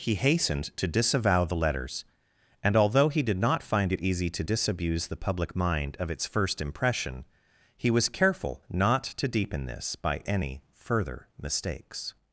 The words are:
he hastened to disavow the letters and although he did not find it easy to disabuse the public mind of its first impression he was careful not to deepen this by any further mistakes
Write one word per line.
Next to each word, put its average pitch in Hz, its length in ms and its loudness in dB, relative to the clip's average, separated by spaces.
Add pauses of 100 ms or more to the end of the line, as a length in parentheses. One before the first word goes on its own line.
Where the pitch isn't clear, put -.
he 113 140 2
hastened 104 600 0
to 95 100 0
disavow 104 580 2
the 87 100 -2
letters 71 500 -2 (580)
and 101 120 2
although 110 340 6
he 151 120 0
did 110 160 0
not 117 240 0
find 98 300 0
it 92 100 0
easy 90 300 0
to - 120 -4
disabuse 85 680 -2
the - 80 -6
public 85 400 -4
mind 80 420 0
of 85 100 -2
its - 160 -4
first - 360 -2
impression 73 640 -2 (500)
he 120 160 2
was 117 160 4
careful 175 600 0
not 104 340 2
to - 240 -6
deepen 101 380 0
this - 320 -8
by 76 280 -2
any 69 360 -2 (120)
further 85 540 -4 (140)
mistakes - 760 -6 (180)